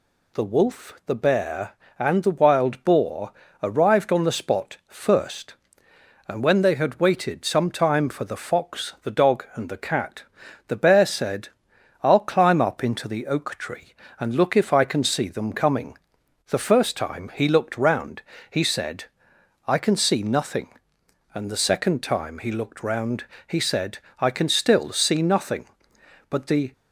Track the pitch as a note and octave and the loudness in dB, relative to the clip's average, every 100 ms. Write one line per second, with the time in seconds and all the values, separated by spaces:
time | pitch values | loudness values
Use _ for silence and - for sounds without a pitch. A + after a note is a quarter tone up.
0 | _ _ _ - G#2 A#2+ A#3 - - - | _ _ _ -6 -2 2 0 -2 -20 -16
1 | - B2+ C#3+ B2 D#2+ D#2+ G#2 _ _ _ | -6 0 2 0 -2 -6 -8 _ _ _
2 | B2 F#3+ F#3+ D#3+ D3+ C#3 B2+ B2 - E3+ | 0 2 0 4 4 6 2 0 4 4
3 | G2 D#2+ G#2 _ - _ G#2 A#2+ F3+ G#3+ | 2 -4 -10 _ -20 _ -4 2 4 4
4 | - F3 E3 - - G#2 - - _ - | 2 0 0 -2 -2 -2 -2 -18 _ -6
5 | - G3 - - - - _ _ _ _ | 2 2 2 -12 -16 -20 _ _ _ _
6 | _ _ - G#2+ C3+ F#3+ F#3+ C#3+ D#3 - | _ _ -10 -2 2 4 2 2 -2 0
7 | F3+ F3+ - E2 - D#3 F3 - E3 D3 | 0 0 -6 -8 -2 0 0 0 2 2
8 | C#3+ - G#2+ G#2 - E3+ - - - - | 0 -4 -10 -10 -2 -2 -2 -10 -12 -10
9 | C3 A2+ C#3 B2+ - - F#2+ G2 - D#3 | -6 2 4 2 -6 -12 -10 -10 -4 -4
10 | G2 - - _ - - _ A2+ E3 G3 | -4 -12 -20 _ -20 -20 _ 0 4 6
11 | G3 - G#2+ G2 - _ _ _ _ _ | 4 -2 -6 -8 -12 _ _ _ _ _
12 | C3+ G3+ G#3 - F3+ E3+ G#2+ - A#2+ A2+ | 4 4 4 2 4 4 0 0 -4 -4
13 | A2 A2 C3 D3 - - - - - _ | -6 -8 -4 -6 -6 -12 -12 -12 -16 _
14 | - - A#2 B2+ F3+ G#3+ F#3 C#3 B2+ D3+ | -20 -8 -4 0 2 2 2 2 2 0
15 | B2+ - G2 A2 G#2+ A2 D3+ C3 C#2+ - | -2 -2 -4 -4 -6 0 0 0 -6 -18
16 | _ _ _ _ _ C#3 - A3+ - - | _ _ _ _ _ -4 2 2 2 -4
17 | G2+ E2 F#2+ - C#3+ D#3 - - C#3+ C#3 | -8 -8 -14 -2 2 2 0 0 2 2
18 | C#2+ - _ - - - E3 - D#2 F2+ | -4 -14 _ -20 -8 -4 -2 -2 -6 -10
19 | - _ _ _ _ _ - C#3+ - G3 | -18 _ _ _ _ _ -2 0 2 0
20 | - C#3 G#2 C3+ - A2 - _ _ _ | 0 0 0 -2 -2 -8 -10 _ _ _
21 | _ _ _ G#2+ G#2 G#2+ - F#3 G3 D3 | _ _ _ -10 -8 -4 0 0 0 -2
22 | - G#2 D#2+ E2 A#2+ A2 G#2+ - G#2+ A2+ | -2 -4 -4 -8 -6 -6 -8 -8 -6 -4
23 | A2+ A#2+ - - _ E3+ - G2+ F#2+ - | -4 -6 -10 -20 _ -4 -2 -4 -4 -12
24 | _ _ B2+ - D#3+ - - G3 D2+ - | _ _ -2 0 -2 0 4 4 2 -4
25 | - D#3+ E3 G3 - - - _ _ _ | 0 0 2 0 0 -8 -8 _ _ _
26 | _ - _ D3 - D3+ C3 _ _ | _ -20 _ -6 -2 -2 -2 _ _